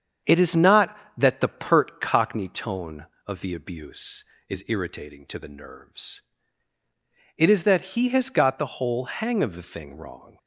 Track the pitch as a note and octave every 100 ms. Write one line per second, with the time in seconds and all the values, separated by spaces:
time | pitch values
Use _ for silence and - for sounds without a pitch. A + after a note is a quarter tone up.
0 | _ _ - E3+ F3 E3 F#3 G#3 G3 -
1 | - - C3 - B2 _ - D#3+ C3 -
2 | - B2 A2 A2+ F#2+ - A2+ F#2+ E2+ D2+
3 | D2+ _ - F#2+ F#2+ F2 D#2 E2 D2 -
4 | - - _ _ _ G2 - G#2+ F2 -
5 | D2+ C#2+ C#2+ - D#2 C#2+ C2 C2 - -
6 | - - _ _ _ _ _ _ _ _
7 | _ _ _ - E3 G3+ G#3 F#3 - A#3
8 | B3 C4 B3+ - C3+ - C#3+ - B2 A#2+
9 | B2+ - A3+ A#3 B2 E2+ - E2+ C#2+ D2
10 | D2 B1+ - F#2+